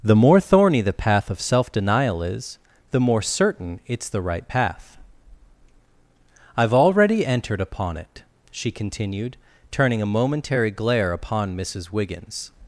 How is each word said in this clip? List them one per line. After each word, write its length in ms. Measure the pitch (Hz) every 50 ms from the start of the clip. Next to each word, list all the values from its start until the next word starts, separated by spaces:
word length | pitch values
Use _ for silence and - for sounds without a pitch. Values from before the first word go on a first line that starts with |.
| -
The 120 | 107 107
more 240 | 107 117 135 175 196
thorny 420 | - - 196 190 202 190 156 120
the 120 | 98 98 92
path 360 | - - 113 104 101 - -
of 100 | 98 -
self 320 | - - 127 123 123 -
denial 520 | - 110 98 101 104 123 139 120 92 85 85
is, 340 | 87 101 113 123 - - _ _ _ _ _ _ _
the 100 | - 127
more 220 | 123 123 117 110
certain 600 | 98 - - - 190 214 - - 90 87 87 87 _
it's 240 | - 120 120 - -
the 120 | - 101
right 280 | 90 90 85 85 -
path. 540 | - - 127 120 92 - - - - - - - - - _ _ - - _ _ _ _ _ _ _ _ _ _ _ _ _ _ _ _ _ _ _ _ _ _ _ _
I've 180 | - 117 110 117
already 520 | 127 147 185 185 208 208 208 220 220 180
entered 340 | 131 127 120 - - 107 92
upon 380 | 95 - - - 98 87 82
it," 260 | 73 85 _ _ - - _ _ _ _ _
she 220 | - - - 120
continued, 640 | - - 107 101 - - 107 98 95 98 110 123 - - _ _ _ _ _ _
turning 300 | - - 139 127 117 110
a 120 | 107 101 104
momentary 580 | 110 123 135 147 151 143 - 143 127 113 107
glare 400 | 98 - 110 117 123 117 101 90
upon 460 | 85 82 - - 113 107 101 95 90
Missus 340 | 90 95 - - 98 87 87
Wiggins. 600 | 101 107 104 92 90 85 92 - - - - - _ _ -